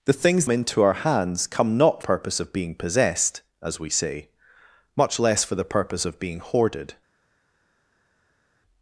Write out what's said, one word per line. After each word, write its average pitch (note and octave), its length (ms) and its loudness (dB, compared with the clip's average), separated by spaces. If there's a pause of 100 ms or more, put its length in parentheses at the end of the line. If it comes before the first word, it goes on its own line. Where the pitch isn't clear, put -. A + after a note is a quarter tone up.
The - 80 4
things F3+ 360 2
into A#2 320 0
our G2 120 6
hands F#2+ 520 -2
come A2+ 300 0
not D3+ 260 4
purpose - 400 -2
of - 120 -8
being F2 220 -4
possessed, F2 680 0 (200)
as E2 180 -6
we D#2 100 -8
say, D2 400 -4 (640)
much C3+ 240 0
less A2+ 240 2
for - 120 -2
the F2+ 80 -2
purpose F#2 420 -2
of E2 120 -6
being E2+ 220 -8
hoarded. F#2+ 560 -2 (1900)